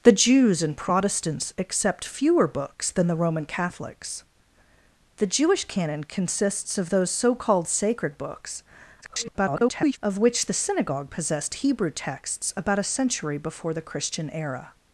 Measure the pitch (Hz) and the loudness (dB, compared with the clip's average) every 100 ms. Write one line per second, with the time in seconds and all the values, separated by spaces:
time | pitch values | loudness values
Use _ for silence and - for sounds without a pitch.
0 | 240 196 240 269 240 170 160 147 - 190 | 8 8 6 6 6 4 0 -2 0 2
1 | 196 - 165 151 - - 185 - 202 - | 2 -2 -4 -4 -6 -6 -4 0 0 -2
2 | - - 294 339 165 143 139 - - - | -8 0 4 4 4 0 -6 -6 -4 0
3 | 175 160 170 160 147 - 180 - - - | 0 2 0 -2 -6 -4 -6 -6 -12 -12
4 | - - _ _ _ _ _ _ _ _ | -14 -14 _ _ _ _ _ _ _ _
5 | _ - 208 - 320 392 - - 160 151 | _ -4 -2 2 4 2 0 -4 -2 -4
6 | 151 - 175 - 202 - - - 170 196 | -6 -4 -2 0 0 -2 -4 -4 0 0
7 | 180 - 240 247 - 190 170 - 208 233 | 0 2 2 2 2 2 2 0 0 -2
8 | 156 147 143 - - - _ - - - | -4 -6 -12 -12 -14 -14 _ -20 -20 -20
9 | - - 233 - - - 240 - 302 - | -12 -10 -8 -2 -2 2 0 2 0 2
10 | 208 196 233 240 - 190 - 381 185 139 | -2 2 2 2 -2 -2 0 -2 -2 -4
11 | 139 - 160 151 - - 277 262 170 - | -6 -8 -4 -4 -4 -2 0 0 -2 -2
12 | - 135 - - - - 170 202 190 - | -8 -8 -10 -6 -6 -4 -2 0 0 0
13 | 262 - 151 147 160 - 170 160 - 143 | 0 -2 -4 -4 -6 -6 -4 -4 -6 -6
14 | - - 156 160 151 127 - _ _ | -6 -6 -6 -6 -6 -8 -12 _ _